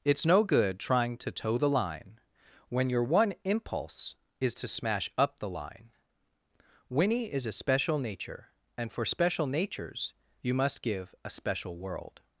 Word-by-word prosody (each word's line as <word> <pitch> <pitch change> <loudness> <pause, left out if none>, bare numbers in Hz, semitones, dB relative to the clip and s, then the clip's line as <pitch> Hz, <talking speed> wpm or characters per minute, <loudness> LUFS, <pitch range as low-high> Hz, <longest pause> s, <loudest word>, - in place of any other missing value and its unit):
It's 145 +2 +4
no 185 +6 +7
good 100 - +2
trying 120 -1 +1
to - - -4
toe 115 +2 -1
the 145 - +3
line, 105 - -2 0.5
when 130 +1 +1
your 120 -1 +2
one 190 - +3
impulse 205 +3 -3 0.2
is - - +1
to - - -2
smash - - +3
up - - +2
the 105 - -6
line. 90 +6 -10 1.0
Winnie 210 - +1
is 135 -3 -1
a 110 - -2
special 140 - +3
nature, 110 -8 -7 0.3
and 120 -1 -5
for 120 - -3
special 175 +5 +2
natures 155 +9 -2 0.3
you 125 0 0
must 135 +1 +2
give 95 -5 -4
a - - -8
special 90 - -1
world." 95 +1 -9
125 Hz, 160 wpm, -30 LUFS, 110-155 Hz, 1.0 s, no